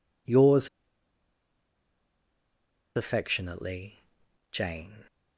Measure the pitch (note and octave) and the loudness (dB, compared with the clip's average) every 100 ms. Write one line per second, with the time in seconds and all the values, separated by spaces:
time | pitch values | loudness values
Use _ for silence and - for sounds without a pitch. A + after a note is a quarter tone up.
0 | _ _ - B2+ C#3 C#3 - _ _ _ | _ _ 2 6 6 6 2 _ _ _
1 | _ _ _ _ _ _ _ _ _ _ | _ _ _ _ _ _ _ _ _ _
2 | _ _ _ _ _ _ _ _ _ - | _ _ _ _ _ _ _ _ _ -8
3 | - A2+ G2 - F2 F2 F#2 F#2 G2+ - | -4 -4 -4 -6 -6 -10 -10 -10 -14 -20
4 | _ _ _ _ _ - F#2 E2 F2+ G#2+ | _ _ _ _ _ -6 -6 -6 -14 -20
5 | - _ _ | -20 _ _